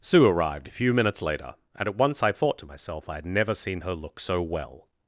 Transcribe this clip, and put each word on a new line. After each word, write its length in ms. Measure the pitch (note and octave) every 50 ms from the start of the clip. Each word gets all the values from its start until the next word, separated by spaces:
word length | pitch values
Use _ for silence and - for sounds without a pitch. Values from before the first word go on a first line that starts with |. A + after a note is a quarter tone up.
| -
Sue 220 | - - F3 C#3
arrived 420 | G#2 F2 E2+ E2 D2+ D2 D2 C2+
a 40 | -
few 220 | - - A#2+ B2 B2
minutes 280 | B2 A2+ G#2 G2+ -
later, 340 | - D#2 D2+ C#2+ - B1 - _ _ _ _
and 120 | - G2+
at 80 | G#2 G2
once 260 | G#2+ C3 C#3+ C#3+ -
I 100 | A#2+ G#2
thought 280 | G2+ - D#3 C#3+ - -
to 60 | -
myself 440 | C#2+ E2 D#2+ - - E2 D#2 - -
I 60 | D#2+
had 100 | D2+ D#2
never 280 | F2+ F#2 G#2 G#2+ G#2 G#2+
seen 280 | - - G#2 F#2+ F2
her 120 | D#2+ F#2 F2+
look 260 | E2 D2+ D#2 _ -
so 220 | - - F#2 F2+
well. 480 | F2 E2 E2+ D#2+ C2+ A#1+ B1 C#2+ _ _ _ _ _